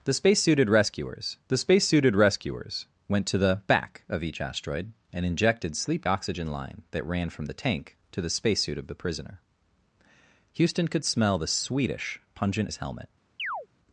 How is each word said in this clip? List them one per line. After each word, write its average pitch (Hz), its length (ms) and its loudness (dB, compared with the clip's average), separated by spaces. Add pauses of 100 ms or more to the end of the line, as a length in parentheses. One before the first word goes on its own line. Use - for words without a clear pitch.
The 139 100 0
spacesuited 156 540 4
rescuers 101 800 0
the 127 100 0
spacesuited 151 560 4
rescuers 95 720 2 (220)
went 101 200 0
to 104 100 0
the 95 280 4
"back" - 420 0
of 85 140 -4
each 80 180 -6
asteroid 76 520 -6 (200)
and 90 140 -4
injected 90 500 0
sleep - 320 -4
oxygen 87 400 -2
line 71 420 -8
that 76 160 -4
ran 85 240 -2
from 76 160 -8
the 69 80 -8
tank - 420 -6 (140)
to - 120 -6
the 82 80 -4
spacesuit 82 500 -2
of 71 80 -12
the 82 80 -10
prisoner. 82 440 -8 (1120)
Houston 170 340 2
could 151 180 -2
smell 101 320 2
the 80 80 -2
sweetish, - 760 -2 (140)
pungent 101 380 -2
his - 100 -10
helmet. 62 340 -10 (840)